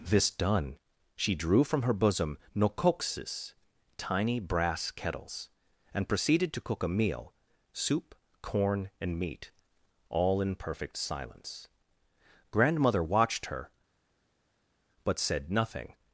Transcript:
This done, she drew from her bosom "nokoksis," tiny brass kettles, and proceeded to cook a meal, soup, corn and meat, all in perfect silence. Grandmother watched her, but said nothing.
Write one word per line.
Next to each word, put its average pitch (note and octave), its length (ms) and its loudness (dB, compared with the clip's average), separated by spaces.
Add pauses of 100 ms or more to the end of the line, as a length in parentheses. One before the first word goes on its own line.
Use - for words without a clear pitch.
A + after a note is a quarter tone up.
This F#2 260 2
done, F2+ 480 0 (380)
she G2+ 200 -2
drew E2 280 4
from C#3+ 200 0
her A#2+ 100 2
bosom F#2 440 2 (180)
"nokoksis," - 960 -2 (440)
tiny G#2+ 420 0
brass E2+ 520 0
kettles, - 580 -8 (440)
and G2+ 160 -2
proceeded D#3 440 2
to - 80 -8
cook - 220 -4
a F2 40 0
meal, F2 460 -2 (380)
soup, - 440 -4 (260)
corn G2 480 0 (100)
and F2 180 -2
meat, E2+ 340 -6 (580)
all F#2+ 320 2
in G2 140 0
perfect - 420 -8
silence. - 680 -10 (840)
Grandmother B2 520 4
watched G2+ 440 2
her, - 240 -10 (1300)
but F#2+ 140 0
said C#2+ 320 -2
nothing. G2+ 440 -2 (180)